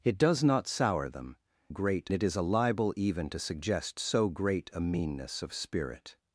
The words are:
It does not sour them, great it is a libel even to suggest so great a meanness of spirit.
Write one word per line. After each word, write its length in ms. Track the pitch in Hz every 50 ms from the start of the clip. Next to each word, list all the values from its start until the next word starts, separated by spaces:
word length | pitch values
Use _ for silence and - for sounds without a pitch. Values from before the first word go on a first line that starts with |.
| _
It 140 | 123 104
does 260 | 95 151 160 175 - 151
not 240 | 143 135 127 107
sour 420 | - - - 135 107 95 76 69 65
them, 280 | 64 67 64 64 - _ _ _ _ _ _
great 420 | _ - - 95 101 98 90 - -
it 120 | 98 90 104
is 120 | 95 82
a 60 | 98
libel 520 | 87 87 104 113 120 120 113 98 110 104 -
even 340 | 101 101 101 85 87 82 73
to 100 | - 80
suggest 600 | - - 87 76 76 107 101 85 - - - -
so 280 | - - - 117 107
great 420 | 98 87 98 98 101 98 90 - - -
a 60 | 87
meanness 640 | 87 85 87 87 85 78 71 67 65 - - -
of 120 | - 73 -
spirit. 640 | - - - - 87 73 64 60 - _ - - _ _ _